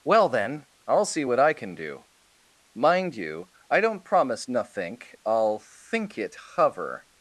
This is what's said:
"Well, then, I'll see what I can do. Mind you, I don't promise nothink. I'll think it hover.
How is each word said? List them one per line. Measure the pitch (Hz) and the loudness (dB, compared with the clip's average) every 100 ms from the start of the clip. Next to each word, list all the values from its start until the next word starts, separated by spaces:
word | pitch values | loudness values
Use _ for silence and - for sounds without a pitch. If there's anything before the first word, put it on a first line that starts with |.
"Well, | 143 220 180 | 6 6 6
then, | 117 104 147 139 _ - | 2 -2 -6 -14 _ 0
I'll | 151 | 2
see | 208 160 | 2 -2
what | 135 120 | 0 4
I | 151 | 4
can | 151 104 | 2 -10
do. | 85 80 67 _ _ _ _ _ _ _ | -10 -12 -12 _ _ _ _ _ _ _
Mind | 110 143 180 185 | 0 0 2 -2
you, | 117 80 80 92 _ _ | -8 -8 -10 -14 _ _
I | 160 | 0
don't | 220 208 | 0 -4
promise | - 190 135 110 - | 0 0 2 -4 -4
nothink. | 123 104 - 87 117 - - | -4 -4 -8 -8 -10 -18 -8
I'll | 107 110 110 107 | -2 2 2 -2
think | - - - 226 208 - | -10 -20 -6 -6 -6 -8
it | 95 - - | -8 -10 -10
hover. | - 151 92 73 62 _ _ | 0 0 0 -10 -10 _ _